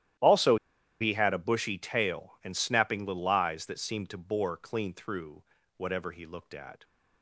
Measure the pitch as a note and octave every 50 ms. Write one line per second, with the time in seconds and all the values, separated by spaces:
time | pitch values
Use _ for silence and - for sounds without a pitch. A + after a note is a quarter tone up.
0 | _ _ _ _ B2+ D3+ - - - C#3+ A#2 G#2+ _ _ _ _ _ _ _ _
1 | A2+ A2 G2+ G#2+ G#2+ G2+ F#2 F2+ E2 G#2+ A#2 A2 - A#2 G2+ F#2 - - - A#2+
2 | G#2+ F#2 E2+ D2+ - - - _ - F#2+ F2+ - - - B2 A#2 G#2+ - A2+ G2+
3 | G2+ G2 F#2 F2+ F2 F#2 G2 G2 F2+ E2 D#2+ D#2+ - - - - - - A2+ G#2+
4 | F#2+ - - F#2 E2+ F#2 G#2+ G#2 G2+ F2+ E2+ - - - - A2+ G#2 F#2+ F2+ -
5 | - - G#2 F2+ D#2+ D2+ D2+ - _ _ _ _ _ _ _ - F#2 F2+ F#2 F#2
6 | E2 F2 D#2+ F2 E2 D#2+ F2 E2+ _ _ D#2 C#2+ C#2 B1+ - _ - _ _ _
7 | _ _ _ _